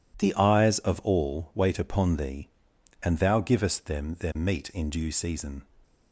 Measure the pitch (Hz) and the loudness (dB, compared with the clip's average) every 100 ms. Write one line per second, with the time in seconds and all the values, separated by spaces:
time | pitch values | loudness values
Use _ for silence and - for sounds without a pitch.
0 | _ - 101 - 101 107 110 104 - 87 | _ -2 0 4 6 6 4 2 -2 -2
1 | 107 92 71 76 85 85 95 - - 101 | 0 0 0 -6 -8 -2 0 0 -2 0
2 | 90 78 69 69 - _ _ _ _ _ | 2 0 -2 -8 -14 _ _ _ _ _
3 | 90 82 95 113 98 117 95 - - 73 | -4 2 2 2 2 0 0 -4 -4 -6
4 | 73 82 85 78 87 85 - - 78 80 | -6 -6 -6 -4 -2 -4 -6 -6 -4 -4
5 | 80 - 87 78 76 67 - _ _ _ | -4 -4 -6 -6 -8 -12 -16 _ _ _
6 | _ | _